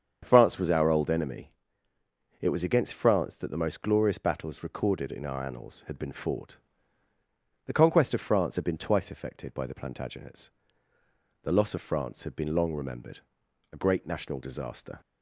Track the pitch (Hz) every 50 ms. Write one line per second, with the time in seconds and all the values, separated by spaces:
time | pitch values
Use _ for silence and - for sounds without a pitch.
0 | _ _ _ _ - - 127 123 120 - - - 92 82 85 80 78 80 80 78
1 | 76 76 82 82 78 69 60 - - - _ _ _ _ _ _ _ _ _ _
2 | _ _ _ _ _ _ _ _ - 87 73 87 85 87 - 123 110 - - -
3 | - 120 107 90 78 - - - - - - 82 82 82 - - - 104 107 107
4 | 107 107 92 - - 87 78 - - 78 73 - - 82 - - - 104 95 76
5 | 69 65 - - 71 71 67 67 67 65 62 60 57 52 - - - - 71 -
6 | 69 69 67 - - 80 69 52 50 - - _ _ _ _ _ _ _ _ _
7 | _ _ _ _ _ _ _ _ _ _ _ _ _ - - - 156 165 - 175
8 | 135 - - 110 - - 107 98 87 78 - 90 80 87 80 80 - - 107 98
9 | - - 80 - - - - - - 69 _ 67 65 62 - - - 67 62 -
10 | 65 60 - - - 67 - - - - _ _ _ _ _ _ _ _ _ _
11 | _ _ _ _ _ _ _ _ _ 78 85 101 104 - - 87 - - - 76
12 | 67 58 50 - - 76 65 - 78 76 80 85 85 82 78 73 69 67 62 58
13 | 58 57 - - _ _ _ _ _ _ _ _ _ _ - 73 - 95 95 -
14 | - 80 85 71 - - 73 67 64 67 64 73 67 58 - - - - 50 -
15 | _ _ _ _